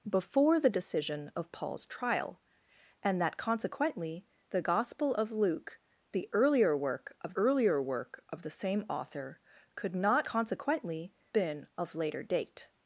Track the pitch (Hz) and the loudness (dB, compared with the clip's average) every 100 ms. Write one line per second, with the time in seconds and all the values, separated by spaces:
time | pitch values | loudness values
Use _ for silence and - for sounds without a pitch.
0 | 214 196 - 277 294 330 277 196 - 165 | 0 -2 2 4 6 6 4 4 0 -2
1 | 147 151 147 - 160 - 147 - - - | -2 -6 -6 -8 -8 -6 -6 -6 -10 -6
2 | 247 185 - - _ _ _ _ - _ | -2 0 -2 -10 _ _ _ _ -20 _
3 | 202 185 165 - - 226 - - 302 226 | 0 2 0 0 -2 0 -2 -2 -2 -2
4 | 165 165 _ _ _ 185 170 180 247 - | -6 -8 _ _ _ -2 2 0 0 -2
5 | 294 233 220 220 202 156 - - _ _ | 0 0 0 2 2 2 -6 -18 _ _
6 | _ 180 - 202 277 277 190 147 139 127 | _ -6 -2 2 4 6 4 4 0 -4
7 | - - 170 180 226 277 220 147 135 123 | -8 -12 -8 0 2 4 4 2 0 -2
8 | 120 - _ 160 160 - 190 208 208 143 | -4 -14 _ -10 -8 -4 -2 -2 -2 -6
9 | 127 143 135 147 _ - _ - 190 180 | -6 -10 -10 -14 _ -20 _ -8 -6 0
10 | 196 262 - 226 226 - - 311 170 160 | 2 2 0 -2 -2 -2 0 -2 -2 -8
11 | 170 _ _ 220 170 151 - - 175 160 | -10 _ _ 0 0 -4 -10 -8 -6 -2
12 | 156 143 - 180 - - - _ | -2 -4 -2 -2 -2 -10 -18 _